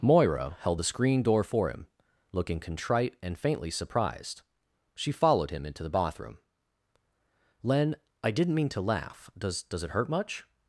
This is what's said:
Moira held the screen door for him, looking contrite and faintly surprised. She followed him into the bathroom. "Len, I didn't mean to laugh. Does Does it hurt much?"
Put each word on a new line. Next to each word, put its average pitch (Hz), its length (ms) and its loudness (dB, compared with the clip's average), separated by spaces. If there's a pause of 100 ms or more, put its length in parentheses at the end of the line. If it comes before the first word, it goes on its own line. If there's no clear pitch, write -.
Moira 104 600 4
held 85 180 0
the 85 60 -4
screen 131 400 2
door 110 200 4
for 101 280 0
him, - 180 -10 (440)
looking 85 300 -2
contrite 117 640 -2
and 90 160 -6
faintly 143 340 -4
surprised. - 720 -4 (520)
She - 180 -4
followed 117 380 4
him 71 140 -6
into 73 180 -10
the 80 60 -6
bathroom. 76 500 -2 (1200)
"Len, 147 340 2 (260)
I 117 100 2
didn't 160 220 2
mean 151 160 2
to 104 100 -4
laugh. 95 580 -4
Does 92 240 -4
Does 85 220 -6
it 80 60 -8
hurt 98 180 0
much?" 180 360 -4 (240)